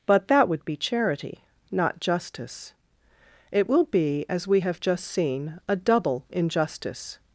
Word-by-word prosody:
But 200 -1 +5
that 280 -5 +6
would 155 -2 -3
be 155 - -4
charity, 195 0 -2 0.3
not - - 0
justice. 175 0 -5 0.8
It 200 0 +2
will 310 +7 +5
be, 150 - 0
as 180 0 -3
we 195 0 +4
have 180 -3 -2
just 180 0 -1
seen, 155 0 -3
a 200 - +2
double 185 - +1
injustice. 165 -3 -3
180 Hz, 145 wpm, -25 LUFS, 155-200 Hz, 0.8 s, that